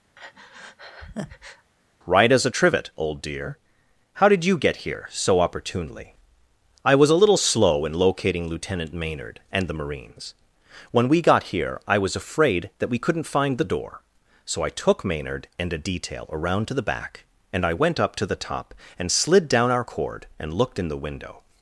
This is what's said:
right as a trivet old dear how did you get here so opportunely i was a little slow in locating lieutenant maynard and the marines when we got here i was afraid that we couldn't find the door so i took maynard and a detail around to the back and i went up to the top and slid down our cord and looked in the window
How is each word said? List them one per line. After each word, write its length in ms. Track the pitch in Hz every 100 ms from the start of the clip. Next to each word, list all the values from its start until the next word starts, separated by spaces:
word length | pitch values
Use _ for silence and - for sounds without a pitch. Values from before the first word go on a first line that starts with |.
| _ _ - - - - - _ - - - - 165 - - - _ _ _ _ -
right 240 | 92 117
as 140 | 131 131
a 40 |
trivet 400 | - 175 80 - -
old 240 | 78 76
dear 380 | 76 69 71 147 _ _ _ _ _
how 140 | - 202
did 160 | 202
you 140 | 170 175
get 200 | 98 -
here 300 | 85 67 -
so 280 | - - 92
opportunely 760 | 85 - - 95 80 110 113 _ _ _ _ _ _ _
i 120 | 127 139
was 160 | 147
a 40 | 165
little 220 | 208 185
slow 480 | - 113 95 73 78
in 80 |
locating 540 | 82 92 92 98 87 85
lieutenant 440 | 82 - 92 80
maynard 480 | 85 80 76 57 - _
and 160 | 98 87
the 120 | 80
marines 540 | 73 69 57 - - _ _ _ _ - -
when 180 | 117 123
we 140 | 170
got 320 | 160 120 -
here 260 | 92 67 65 -
i 120 | 101
was 180 | 95 95
afraid 540 | - - 151 87 - _
that 100 | 104
we 80 | 120
couldn't 320 | - 165 147
find 300 | 143 139 123
the 100 | 95
door 320 | 80 57 - _ _ _ _ -
so 160 | -
i 80 | 76
took 340 | - - -
maynard 440 | 98 80 65 71 - -
and 160 | 87
a 100 | 82
detail 400 | 98 87 - 62 58
around 380 | 78 85 95 110
to 60 |
the 140 | 135 98
back 360 | 62 - - _ _ _
and 140 | 92 87
i 80 |
went 260 | 85 165 151
up 140 | 101
to 120 | - 95
the 100 | -
top 360 | - 127 - - - -
and 140 | 180
slid 340 | - - 190 151
down 240 | 120 123
our 140 | 123
cord 460 | 113 - 65 55 - -
and 160 | 78
looked 240 | 85 127 -
in 120 | 87
the 80 | 71
window 440 | 73 69 - - _ _